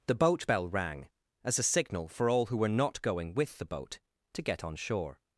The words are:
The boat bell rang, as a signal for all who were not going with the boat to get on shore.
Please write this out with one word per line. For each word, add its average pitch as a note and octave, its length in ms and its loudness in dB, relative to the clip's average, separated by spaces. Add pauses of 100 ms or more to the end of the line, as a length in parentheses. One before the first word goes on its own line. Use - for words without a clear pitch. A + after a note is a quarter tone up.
The B2+ 80 2
boat E3 340 4
bell F#2 220 2
rang, E2 400 -4 (340)
as B2 160 -2
a B2 40 0
signal F#2+ 440 0
for A#2 220 0
all A#2+ 180 4
who A#2+ 100 -2
were G#2+ 180 2
not C3+ 260 0
going F2 340 -2
with D3 240 -2
the F2 60 -6
boat D2+ 340 -8 (340)
to - 80 -6
get G2+ 220 -4
on D#2+ 140 -6
shore. E2 420 -4 (180)